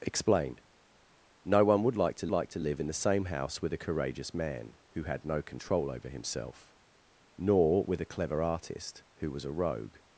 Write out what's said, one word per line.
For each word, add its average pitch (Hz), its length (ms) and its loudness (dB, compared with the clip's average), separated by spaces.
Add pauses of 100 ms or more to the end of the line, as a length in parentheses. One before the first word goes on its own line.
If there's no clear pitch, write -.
'Explain.' 73 580 0 (840)
No 101 220 6
one 104 160 6
would 117 160 2
like 90 200 2
to 90 140 -6
like 87 200 0
to 90 100 -6
live 73 200 -2
in 78 60 -2
the 78 160 -4
same 98 240 2
house 71 340 -4
with 82 140 -2
a 78 60 -6
courageous 69 520 -4
man 64 440 -6 (160)
who 82 120 -6
had 76 220 -4
no 76 160 -2
control 71 480 -2
over 64 180 -10
himself, 64 680 -10 (600)
nor 92 480 6
with 87 160 0
a 85 140 -6
clever 78 300 0
artist - 600 -6 (120)
who 78 160 -4
was 69 120 -8
a 69 80 -6
rogue. 69 460 -4 (200)